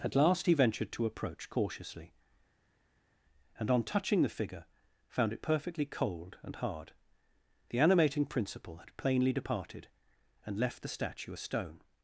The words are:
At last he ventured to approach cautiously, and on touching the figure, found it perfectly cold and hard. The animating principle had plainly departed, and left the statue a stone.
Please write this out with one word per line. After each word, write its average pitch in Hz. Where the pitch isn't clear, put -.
At 107
last 151
he 175
ventured 123
to 117
approach -
cautiously, -
and 107
on 123
touching 202
the 127
figure, 92
found 110
it -
perfectly 156
cold 92
and -
hard. 82
The 120
animating 151
principle 95
had -
plainly 131
departed, 107
and 104
left 120
the 127
statue -
a 90
stone. 87